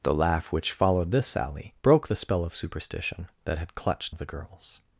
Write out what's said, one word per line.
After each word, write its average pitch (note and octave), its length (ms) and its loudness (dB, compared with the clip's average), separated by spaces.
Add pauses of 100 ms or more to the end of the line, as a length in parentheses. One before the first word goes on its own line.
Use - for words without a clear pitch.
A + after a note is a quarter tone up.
The C2+ 120 2
laugh E2 360 2
which - 200 -2
followed F2+ 400 2
this B2+ 160 2
sally - 560 -4
broke D3+ 240 6
the G#2 80 0
spell F2+ 280 0
of E2 120 -6
superstition - 720 -8 (180)
that D#2 140 -2
had F2 160 -8
clutched - 400 -4
of - 80 -10
the F2+ 80 -6
girls. - 560 -14 (180)